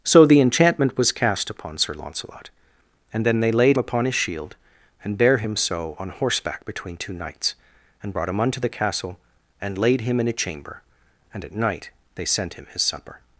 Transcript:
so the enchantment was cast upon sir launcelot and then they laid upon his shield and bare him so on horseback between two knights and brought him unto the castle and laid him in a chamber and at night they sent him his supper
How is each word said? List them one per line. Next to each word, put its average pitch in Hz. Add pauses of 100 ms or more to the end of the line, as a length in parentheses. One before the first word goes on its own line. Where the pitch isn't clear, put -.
so 165
the 147
enchantment 139
was 123
cast -
upon -
sir -
launcelot - (640)
and 113
then 117
they 113
laid 123
upon 120
his 127
shield 78 (480)
and 101
bare 120
him 107
so 82
on 95
horseback -
between 87
two -
knights 85 (480)
and 101
brought 87
him 98
unto 127
the 120
castle 95 (440)
and 98
laid 117
him 123
in 117
a 113
chamber - (540)
and 95
at 85
night 101 (240)
they 90
sent 87
him -
his -
supper - (180)